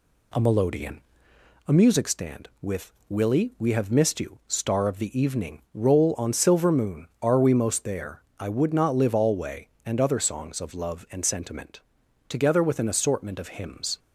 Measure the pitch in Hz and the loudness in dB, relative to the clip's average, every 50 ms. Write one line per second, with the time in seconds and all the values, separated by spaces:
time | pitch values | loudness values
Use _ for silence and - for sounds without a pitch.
0 | _ _ _ _ _ _ - 123 113 117 110 107 95 87 - 73 71 71 73 - | _ _ _ _ _ _ -2 2 2 4 4 4 2 0 -2 -6 -8 -10 -12 -14
1 | _ _ _ _ _ _ _ _ _ _ _ _ _ - 147 165 214 247 208 - | _ _ _ _ _ _ _ _ _ _ _ _ _ 2 4 6 6 6 4 2
2 | - - - - 92 78 67 71 - - _ _ - 98 98 92 - - _ _ | -2 -2 -6 -6 -8 -10 -10 -14 -18 -20 _ _ -6 -6 -6 -6 -8 -12 _ _
3 | _ _ 101 104 110 113 123 160 220 247 _ _ 113 117 110 113 104 98 117 139 | _ _ -2 0 2 4 4 2 0 -2 _ _ -2 0 0 0 0 2 2 4
4 | 156 - - - - - - - _ _ - - - 113 98 98 101 104 98 98 | 4 2 0 -4 -8 -8 -8 -20 _ _ -8 -4 -2 0 0 2 0 0 0 -2
5 | 113 98 - 127 139 139 131 123 90 80 80 - _ _ _ 104 110 131 143 151 | -6 -4 -2 -2 -2 0 -2 -4 -6 -6 -10 -18 _ _ _ 0 2 4 6 6
6 | 156 165 - - 117 117 113 - - 180 180 170 165 175 165 135 110 101 87 76 | 4 2 0 -2 -2 -2 -2 0 4 4 4 4 4 2 2 2 0 -2 -6 -10
7 | 82 _ _ _ - 117 127 131 131 131 127 120 117 113 - - _ 107 98 87 | -16 _ _ _ 2 2 4 6 6 6 4 4 2 0 -2 -4 _ -6 -8 -8
8 | 76 76 76 - _ _ _ _ 101 101 104 120 151 160 160 156 160 160 131 127 | -8 -10 -14 -18 _ _ _ _ -8 -6 -2 -2 -2 0 0 0 0 0 2 2
9 | 131 123 110 110 107 113 107 90 80 71 69 - - _ _ _ _ - 117 113 | 2 2 2 2 2 2 0 -2 -4 -8 -8 -10 -14 _ _ _ _ -4 0 0
10 | 131 139 139 110 - - 80 76 78 78 - - 92 80 - 87 85 85 85 85 | 0 0 0 -2 -2 -4 -4 -6 -12 -12 -10 -10 -10 -10 -8 -6 -6 -6 -6 -10
11 | - _ - 92 87 - - 87 82 - 80 73 - - - - _ _ _ _ | -14 _ -10 -4 -4 -2 -4 -4 -8 -10 -12 -12 -14 -14 -20 -20 _ _ _ _
12 | _ _ _ _ _ _ - 120 135 143 156 175 170 160 139 - 120 107 98 - | _ _ _ _ _ _ -4 0 2 4 4 4 2 2 0 -2 -2 -2 -2 0
13 | - 147 135 - - 104 95 92 85 - - - 95 - - - - - - _ | 0 0 -2 -2 -4 -8 -10 -10 -10 -12 -12 -12 -12 -12 -12 -10 -8 -8 -8 _
14 | _ _ | _ _